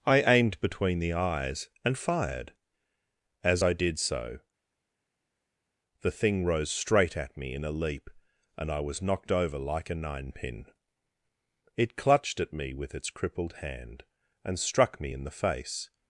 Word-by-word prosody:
I 135 -1 +8
aimed 120 -7 +6
between 90 -3 0
the 85 0 -1
eyes 85 -7 -2 0.2
and 120 +2 +3
fired. 170 +4 -2 0.9
As 90 +1 +4
I 90 -2 +5
did 85 -3 0
so, - - -1 1.6
the - - 0
Thing 100 -5 +1
rose 80 -3 +1
straight - - +3
at - - -6
me 65 -2 -7
in 75 +3 -5
a 75 - -3
leap, 75 -3 -4 0.5
and 80 -1 -5
I 75 - -2
was 75 +4 -4
knocked 95 0 -1
over 85 -5 +1
like 75 +5 -4
a 85 - -2
ninepin. 70 -5 -8 1.1
It 115 +1 0
clutched 140 +1 +4
at - - -2
me 70 -4 -6
with 70 +1 -9
its - - -4
crippled 85 -1 -5
hand, 65 -5 -10 0.4
and 90 -1 -4
struck - - +4
me 70 -3 -6
in 65 +1 -8
the 75 - -8
face. - - -3
80 Hz, 155 wpm, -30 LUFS, 70-90 Hz, 1.6 s, I